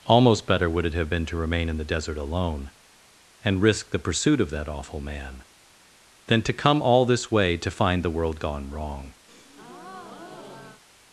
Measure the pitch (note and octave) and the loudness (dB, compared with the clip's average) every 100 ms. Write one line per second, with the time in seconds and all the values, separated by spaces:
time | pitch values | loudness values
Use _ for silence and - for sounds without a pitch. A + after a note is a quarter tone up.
0 | - A#2 B2+ G#2 - F2+ F2 E2+ E2+ E2 | 6 6 8 4 2 0 2 0 0 -2
1 | D#2+ E2+ E2 E2+ D#2+ E2+ E2 D#2 D#2 E2 | -2 -2 -2 -4 -2 -2 -2 -4 -4 -4
2 | D#2+ D2 D2 F2 F2 D2 C#2 _ _ _ | -4 -8 -4 -2 -2 -4 -10 _ _ _
3 | _ _ _ _ G#2 F#2+ G#2+ G#2 - F#2 | _ _ _ _ 0 4 4 4 -4 -6
4 | - - D3+ D3 E2+ D2+ D2+ C#2+ C#2 D#2 | -4 0 2 2 0 -4 -6 -10 -10 -10
5 | C#2+ D2 C2+ B1+ - _ _ _ _ _ | -10 -10 -12 -16 -20 _ _ _ _ _
6 | _ _ - A2+ G#2+ - C#3+ D3 C3 B2 | _ _ 0 2 2 2 2 4 4 4
7 | B2 A#2+ - G#2+ F#2 F2 F#2+ - G2 F2+ | 4 2 2 2 2 2 -4 0 2 2
8 | F2 D#2+ E2 D#2 D#2+ D2 C#2 D2+ D2+ C#2+ | 0 -2 -4 -4 -6 -6 -8 -8 -8 -10
9 | C#2 - _ - - - - F4+ F4+ F#4 | -14 -20 _ -20 -20 -20 -20 -18 -18 -18
10 | F4+ F4+ F4 F4+ G4 F4 C3+ - _ _ | -18 -18 -18 -18 -18 -18 -20 -20 _ _
11 | _ | _